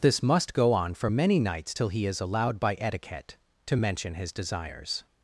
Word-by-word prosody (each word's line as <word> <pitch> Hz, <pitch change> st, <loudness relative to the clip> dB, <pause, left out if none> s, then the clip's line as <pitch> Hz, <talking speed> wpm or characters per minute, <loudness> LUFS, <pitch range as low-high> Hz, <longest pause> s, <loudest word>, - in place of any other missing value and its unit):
This 140 Hz, -4 st, +5 dB
must 160 Hz, +7 st, +3 dB
go 120 Hz, -3 st, +6 dB
on 90 Hz, -5 st, 0 dB
for 115 Hz, +1 st, -1 dB
many 170 Hz, -, +4 dB
nights 85 Hz, -7 st, -3 dB
till 115 Hz, -, -1 dB
he 105 Hz, +1 st, -2 dB
is 95 Hz, -2 st, -2 dB
allowed 110 Hz, +3 st, -1 dB
by 100 Hz, -1 st, +1 dB
etiquette 110 Hz, 0 st, -7 dB, 0.3 s
to 140 Hz, -, 0 dB
mention 100 Hz, -7 st, -1 dB
his 90 Hz, -2 st, -7 dB
desires. 85 Hz, -7 st, -5 dB
105 Hz, 195 wpm, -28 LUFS, 90-120 Hz, 0.3 s, go